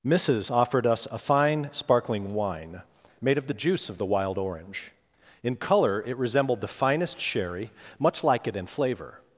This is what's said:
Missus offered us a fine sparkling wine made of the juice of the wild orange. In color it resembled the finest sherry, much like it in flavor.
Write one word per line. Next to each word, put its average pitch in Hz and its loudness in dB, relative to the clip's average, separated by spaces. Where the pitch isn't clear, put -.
Missus 135 2
offered 120 2
us 113 0
a 120 -8
fine 147 2
sparkling 107 0
wine 87 -6
made 135 2
of 135 -4
the 143 -2
juice 165 -2
of 98 -10
the 104 0
wild 98 0
orange. 95 -8
In 120 -2
color 113 2
it 120 -6
resembled 127 0
the 101 -4
finest 151 0
sherry, 92 -4
much - 0
like 127 2
it 104 -4
in 92 -6
flavor. 104 -4